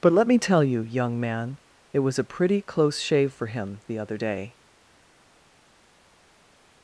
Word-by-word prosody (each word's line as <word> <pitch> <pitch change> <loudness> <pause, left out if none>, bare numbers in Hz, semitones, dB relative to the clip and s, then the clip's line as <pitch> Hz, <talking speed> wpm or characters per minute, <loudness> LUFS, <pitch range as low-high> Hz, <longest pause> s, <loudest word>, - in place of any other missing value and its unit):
But 175 -1 +7
let 220 +6 +6
me 245 -1 +6
tell 180 -8 +4
you, 125 -4 +1
young 120 +1 -2
man, 120 +3 -4 0.3
it - - +2
was 135 -1 0
a 130 - +2
pretty 200 +6 0
close 150 -6 +1
shave 140 -3 +2
for 120 - -7
him 105 -3 -8
the 115 -2 -7
other 105 0 -7
day. 105 0 -5
125 Hz, 160 wpm, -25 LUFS, 115-155 Hz, 0.3 s, But